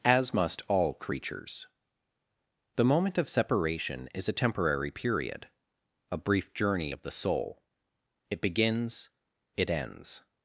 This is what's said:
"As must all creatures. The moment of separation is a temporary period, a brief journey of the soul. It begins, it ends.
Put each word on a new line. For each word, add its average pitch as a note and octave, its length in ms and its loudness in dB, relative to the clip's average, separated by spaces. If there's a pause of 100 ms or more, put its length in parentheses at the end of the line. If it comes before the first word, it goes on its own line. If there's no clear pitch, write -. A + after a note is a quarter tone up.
"As B2+ 300 6
must F2+ 340 2
all F2+ 260 2
creatures. - 720 -6 (1080)
The A#2+ 80 4
moment E3+ 340 4
of D#3+ 100 -2
separation D#2+ 880 0
is - 140 -2
a A2 40 0
temporary D#2 580 0
period, D#2+ 580 -4 (640)
a F2+ 60 -2
brief G2 380 0
journey G2 400 -2
of C#2 140 -10
the C#2 80 -8
soul. - 500 -4 (680)
It F#2+ 120 -4
begins, A2+ 680 0 (460)
it F#2 140 0
ends. C2+ 520 -6 (220)